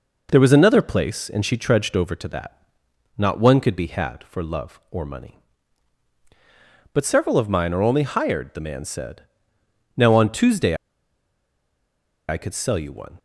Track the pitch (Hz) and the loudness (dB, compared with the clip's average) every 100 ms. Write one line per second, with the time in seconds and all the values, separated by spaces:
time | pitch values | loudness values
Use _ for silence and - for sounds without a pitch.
0 | _ _ - 139 131 143 196 247 - 95 | _ _ 2 4 8 8 8 4 2 -4
1 | 78 - - 104 101 117 - 110 - 95 | -4 -6 -6 -6 -4 -4 0 0 0 -4
2 | 87 82 82 73 - _ _ _ _ _ | -4 -8 -10 -12 -14 _ _ _ _ _
3 | _ - 101 - 117 135 127 92 82 - | _ -4 -2 4 4 4 2 -4 -8 -6
4 | 71 58 - - 80 78 58 _ _ 90 | -8 -8 -14 -10 -8 -8 -10 _ _ -10
5 | 73 65 - _ _ _ _ _ _ _ | -10 -12 -16 _ _ _ _ _ _ _
6 | _ _ _ _ _ _ _ _ _ 147 | _ _ _ _ _ _ _ _ _ -6
7 | - 269 - 196 107 95 85 90 110 143 | 0 0 2 0 0 -2 0 0 0 0
8 | 139 233 294 80 69 82 78 69 - - | -2 -4 -4 -4 -8 -12 -10 -10 -12 -10
9 | 62 - _ _ _ _ _ _ _ - | -12 -14 _ _ _ _ _ _ _ 2
10 | 117 113 107 - 247 214 92 80 _ _ | 4 6 4 2 0 2 -2 -4 _ _
11 | _ _ _ _ _ _ _ _ _ _ | _ _ _ _ _ _ _ _ _ _
12 | _ _ - 82 98 - - 95 71 60 | _ _ -8 -6 -6 -8 -4 -4 -6 -14
13 | 50 - | -18 -20